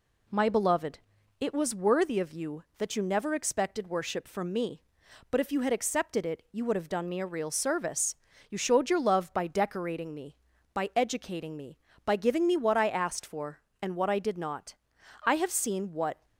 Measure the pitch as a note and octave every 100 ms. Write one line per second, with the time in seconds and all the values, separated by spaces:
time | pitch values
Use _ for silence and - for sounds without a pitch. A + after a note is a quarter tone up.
0 | _ _ _ G3+ G#3+ G#3+ F#3+ F3 D3+ -
1 | _ _ _ _ C#4 C#4+ C#4+ G#3 G3 C4+
2 | E4+ G#3 E3+ D#3 D#3+ D3+ - _ G#3 A3
3 | F#3+ G3+ C#4+ D#4 - - F#3+ - F#3 F3
4 | D#3+ F3 - - F3+ G#3 A3+ E3 _ _
5 | _ - _ B3+ C#4 C#4+ B3+ A#3 - D4+
6 | E4 A3+ E3 D#3+ _ G#3 A#3 G3+ D#3+ F3+
7 | F3 F3+ F#3+ E3 D#3 - C4+ E4 F#3+ -
8 | - - _ - - G3+ - B3 B3+ F4
9 | A#3 F#3+ F3+ F#3 F3 G3 G3+ F#3+ F3 E3
10 | E3 D3+ C#3 - _ _ _ G3 G3 -
11 | B3 B3 - F3 D#3 D#3 C3+ D#3+ _ _
12 | - G#3 A3 D4 F4 F4 A3+ A3 A3 F3+
13 | F3 - - D#3 D3 D3 _ _ F#3+ F3
14 | F#3 G3+ G3+ F3 D#3+ C#3+ - - _ _
15 | - - A3+ D4+ F4+ - A#3+ F#3+ G3 D#3+
16 | D#3+ - _